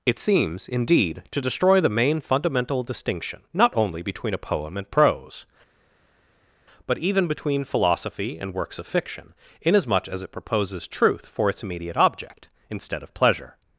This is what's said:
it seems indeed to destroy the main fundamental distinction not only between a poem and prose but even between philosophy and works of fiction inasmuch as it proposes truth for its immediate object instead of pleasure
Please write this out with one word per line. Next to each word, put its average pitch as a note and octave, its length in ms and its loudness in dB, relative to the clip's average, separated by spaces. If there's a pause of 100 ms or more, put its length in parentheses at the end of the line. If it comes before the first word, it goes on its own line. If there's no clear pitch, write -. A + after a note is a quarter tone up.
it A#2+ 140 2
seems G2+ 500 0
indeed A#2+ 600 0
to C#3+ 120 -4
destroy F3+ 380 2
the D#3+ 100 2
main C3 320 0
fundamental C3+ 640 0
distinction - 580 -6 (120)
not G#3+ 220 4
only F2+ 260 0
between G2 320 -6
a F#2 60 -4
poem D#2 360 -4
and G2 140 -8
prose F#2 560 0 (1400)
but B2+ 100 0
even F#3 300 0
between C#3+ 380 -2
philosophy G#2 720 0
and F#2+ 160 -6
works - 240 -4
of - 80 -10
fiction - 480 -6 (260)
inasmuch C#3+ 480 2
as F#2 140 -4
it - 80 -10
proposes F#2+ 560 -4
truth - 400 0
for G#2 240 0
its - 120 -8
immediate E2+ 340 -6
object - 520 0 (220)
instead F2+ 320 -6
of - 100 -18
pleasure F#2 440 2 (220)